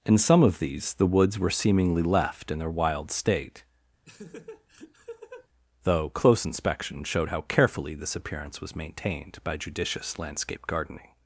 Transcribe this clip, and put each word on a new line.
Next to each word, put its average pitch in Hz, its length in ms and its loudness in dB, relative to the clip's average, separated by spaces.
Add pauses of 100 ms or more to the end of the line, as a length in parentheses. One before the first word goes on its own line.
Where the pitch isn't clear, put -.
In 107 140 6
some 170 240 8
of 107 160 6
these 73 380 -6
the 98 100 4
woods 95 320 4
were 90 140 0
seemingly 92 500 2
left 85 480 0
in 78 80 -4
their 80 140 -4
wild 80 400 -2
state, 73 520 -2 (2250)
though 80 260 0
close - 380 2
inspection - 580 -6
showed 80 280 -2
how 80 120 -4
carefully 80 520 0
this 78 200 -8
appearance 76 460 -10
was - 160 -12
maintained 80 680 -8
by 80 140 -4
judicious - 600 -6
landscape - 480 -8
gardening. - 460 -6 (120)